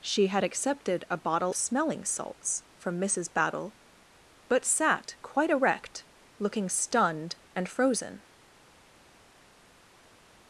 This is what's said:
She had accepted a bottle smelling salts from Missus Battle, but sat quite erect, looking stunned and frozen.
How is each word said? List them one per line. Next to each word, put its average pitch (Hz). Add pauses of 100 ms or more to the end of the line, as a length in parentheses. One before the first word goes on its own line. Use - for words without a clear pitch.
She 202
had 190
accepted 185
a 180
bottle 170
smelling 277
salts - (100)
from 175
Missus 185
Battle, 156 (720)
but 254
sat -
quite 311
erect, - (320)
looking 202
stunned 170 (180)
and 180
frozen. - (2250)